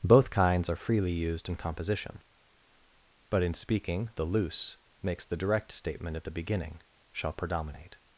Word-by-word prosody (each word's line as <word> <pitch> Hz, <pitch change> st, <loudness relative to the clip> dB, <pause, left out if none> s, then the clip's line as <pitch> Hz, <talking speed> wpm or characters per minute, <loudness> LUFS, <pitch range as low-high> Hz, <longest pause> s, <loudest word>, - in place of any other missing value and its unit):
Both 125 Hz, +2 st, +10 dB
kinds 90 Hz, -2 st, +4 dB
are 85 Hz, -, +1 dB
freely 100 Hz, -6 st, +1 dB
used 85 Hz, -1 st, -2 dB
in 90 Hz, -, -2 dB
composition, 85 Hz, +5 st, -3 dB, 1.1 s
but 100 Hz, -3 st, +4 dB
in 90 Hz, -1 st, +2 dB
speaking, 100 Hz, +2 st, -1 dB
the 80 Hz, -, -1 dB
loose, 95 Hz, -1 st, 0 dB, 0.3 s
makes -, -, -2 dB
the -, -, -4 dB
direct 105 Hz, +3 st, +1 dB
statement 80 Hz, -2 st, -5 dB
at -, -, -8 dB
the -, -, -7 dB
beginning, 85 Hz, -1 st, -4 dB, 0.3 s
shall -, -, -2 dB
predominate. 80 Hz, -4 st, -5 dB
90 Hz, 155 wpm, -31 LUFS, 85-105 Hz, 1.1 s, Both